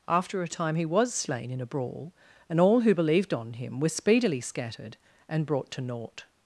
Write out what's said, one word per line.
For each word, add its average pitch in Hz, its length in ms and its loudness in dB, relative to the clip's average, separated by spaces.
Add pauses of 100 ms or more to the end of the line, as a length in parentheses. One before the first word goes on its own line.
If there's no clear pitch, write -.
After 180 340 0
a 170 60 -4
time 160 280 -4
he 170 100 0
was 214 280 2
slain 120 380 -4
in 127 100 -6
a 123 40 -6
brawl, 131 480 -8 (360)
and 165 100 2
all 208 220 8
who 220 140 6
believed 170 380 2
on 117 200 -6
him 120 260 -8
were 156 100 2
speedily 208 520 2
scattered 117 560 -10 (320)
and 160 160 0
brought 139 260 -4
to - 100 -8
naught. 120 440 -10 (200)